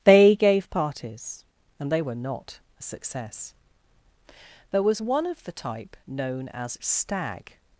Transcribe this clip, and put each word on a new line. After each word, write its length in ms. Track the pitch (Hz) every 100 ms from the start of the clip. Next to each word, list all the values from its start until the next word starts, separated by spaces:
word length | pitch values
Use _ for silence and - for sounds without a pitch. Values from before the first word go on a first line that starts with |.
They 320 | - 196 202
gave 340 | 208 208 196 -
parties, 720 | 190 151 - 117 113 - - _ _ _ _
and 120 | 143
they 100 | 160
were 140 | 143
not 440 | 120 127 123 - - _ _
a 40 |
success. 720 | - - - 131 110 - - _ _ _ _ _ _ _ - - - - _
There 120 | 196
was 180 | 202 214
one 260 | 220 269 349
of 180 | 339
the 80 | -
type 440 | - 131 113 110 - -
known 420 | 135 131 131 131
as 240 | - 123 -
stag. 720 | - - - 196 139 90 - _ _